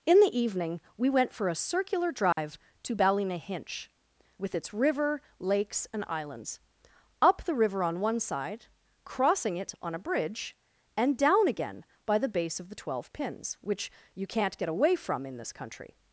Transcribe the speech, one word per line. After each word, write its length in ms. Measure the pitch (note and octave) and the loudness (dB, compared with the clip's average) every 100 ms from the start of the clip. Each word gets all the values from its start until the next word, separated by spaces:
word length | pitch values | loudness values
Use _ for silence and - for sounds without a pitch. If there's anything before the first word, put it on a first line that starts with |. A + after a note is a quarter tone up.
In 160 | - F#4 | 8 8
the 160 | G#4 A#3+ | 8 4
evening 440 | A#3 F#3 E3 E3+ _ - | 0 -2 -2 -4 _ -2
we 120 | B3+ | 2
went 220 | C4 B3 | 4 2
for 160 | - F#3+ | 0 -2
a 80 | |
circular 560 | E3 - F4+ F#4+ F4+ F4 | -2 -2 -2 0 -2 -2
drive 460 | C#4 F#3 E3 D3+ - _ _ | 2 2 2 -4 -10 _ _
to 120 | - | -8
Ballynahinch, 960 | G#3 F#3+ G3+ F#3+ F3+ - F3+ - - - _ _ _ _ _ | 2 4 4 0 -4 -6 -8 -8 -12 -14 _ _ _ _ _
with 160 | F#3+ | -4
its 200 | E3 - | -4 -4
river, 480 | G#3 C#4 C#4 D4 D4 _ _ | 2 2 2 -2 -2 _ _
lakes, 480 | F#3 G3+ G#3 - - | 0 0 0 -6 -6
and 100 | G#3+ - | -8 -6
islands, 540 | D#3+ D3 A#2+ A2 - _ _ _ _ _ _ | -6 -6 -10 -12 -14 _ _ _ _ _ _
up 240 | D4+ F#4 - | 4 4 -2
the 80 | |
river 280 | C#4 G#3+ F#3+ | 2 2 2
on 200 | E3+ F3 | -2 0
one 180 | G#3+ A#3 | 0 -2
side, 460 | - D3 C#3 G#3+ - _ _ _ - | -4 -6 -6 -8 -14 _ _ _ -14
crossing 500 | - C4+ - G#3+ F3 | 0 2 2 -2 -4
it 180 | F#3+ - | -6 -8
on 140 | E3+ | -8
a 60 | E3 | -8
bridge, 540 | B3+ D#4+ D#3+ A3 - _ _ _ _ - | -4 -2 -2 -6 -12 _ _ _ _ 0
and 180 | C4 B3 | 0 4
down 320 | C#4 G4+ F#4+ | 4 6 4
again 380 | G#3 B2+ G2 - _ - | 0 -6 -8 -18 _ 0
by 120 | G#3+ | 0
the 100 | A#3+ | 0
base 320 | F#3+ E3+ - | -2 -4 -6
of 80 | F3+ | -10
the 80 | G#3 | -10
Twelve 340 | - C3 - | -6 -6 -8
Pins, 420 | - G#3 C3 - - | -8 -8 -6 -10 -10
which 280 | - G3+ - - _ - | -4 -4 -4 -12 _ -10
you 100 | F#3+ | -4
can't 320 | A3 G3 - | -2 -2 -2
get 100 | E3 | -4
away 280 | E3 D#4 F4+ | 2 2 2
from 280 | - C3+ | -2 -4
in 120 | C3+ B2+ | -4 -10
this 160 | A#2 | -12
country. 420 | - A2+ - - _ _ | -12 -12 -12 -18 _ _